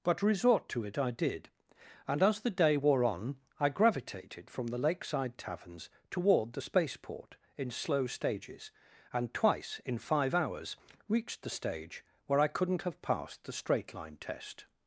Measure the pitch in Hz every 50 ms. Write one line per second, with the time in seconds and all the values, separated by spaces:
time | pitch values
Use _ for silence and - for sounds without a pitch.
0 | _ 180 165 - 196 214 214 175 196 247 226 170 - - - 123 107 104 104 147
1 | 135 123 120 - 170 135 90 80 - - _ _ _ _ - _ - - - -
2 | _ - 143 147 180 214 202 - - 240 180 - 170 156 151 143 135 147 139 127
3 | 120 117 92 90 104 127 139 - _ _ _ _ 147 147 135 - 208 233 180 131
4 | - - - 95 - - - - 90 - - - 120 117 120 123 131 151 180 180
5 | - - - 139 135 123 - - - 107 90 - - 90 87 82 - - _ _
6 | _ _ - 180 175 202 185 123 110 120 - 135 - - - 185 165 139 - -
7 | - - 85 - - _ - _ _ _ _ - 135 127 117 - - - 151 139
8 | 131 127 - - - 135 110 98 - - - - - - _ _ _ _ - -
9 | _ _ - 123 123 117 - - - 214 120 76 - - - - _ - 123 113
10 | - - 160 147 135 135 139 180 160 110 90 78 82 - - _ _ - - _
11 | _ - 208 233 226 - - - - 117 - - - 107 87 80 80 82 - -
12 | _ _ _ _ _ - 139 143 151 151 - - 185 175 185 170 - 180 - _
13 | - - 120 80 73 - - - - - - - - - 147 117 - - - 98
14 | 80 80 76 - - - - - - - - - - _ _ _ _